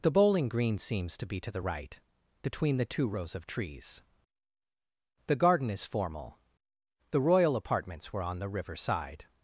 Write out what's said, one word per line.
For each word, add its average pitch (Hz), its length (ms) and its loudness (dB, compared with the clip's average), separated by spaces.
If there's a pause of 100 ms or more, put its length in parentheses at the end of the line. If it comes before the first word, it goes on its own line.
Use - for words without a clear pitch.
The 165 60 6
bowling 185 400 6
green 113 300 2
seems 90 380 -2
to 101 100 -6
be 95 140 -4
to - 100 -6
the 95 100 -4
right, 80 400 -6 (420)
between 143 360 0
the 123 80 2
two 143 200 0
rows 95 300 -4
of 90 100 -8
trees. - 560 -8 (1200)
The 143 100 2
garden 143 340 4
is 98 140 -4
formal. 80 540 -4 (760)
The 143 80 2
royal 160 380 4
apartments 92 560 -4
were 98 80 -2
on 90 180 -4
the 98 80 -4
river 92 300 -6
side. 76 480 -4 (180)